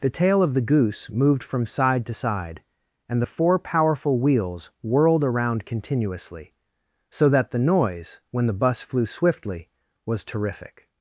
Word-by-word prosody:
The 135 - +1
tail 185 +8 +3
of 175 -8 +2
the 130 - +2
goose 120 -4 +1
moved 135 +3 +2
from 125 -1 -3
side 130 +1 +1
to 120 - -5
side, 100 -9 -4 0.5
and 120 0 -1
the 120 - +1
four 170 +7 +2
powerful 155 -6 +1
wheels 110 - 0
whirled 150 +7 +3
around 120 -5 -1
continuously, 100 - -6 0.6
so 150 -2 +3
that 135 -2 +2
the 120 - -2
noise, 120 - 0
when 120 -1 0
the 115 - 0
bus 125 +4 0
flew 125 -3 -1
swiftly, 105 - -2 0.4
was 115 -2 -3
terrific. 105 -2 -8
120 Hz, 160 wpm, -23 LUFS, 110-145 Hz, 0.6 s, tail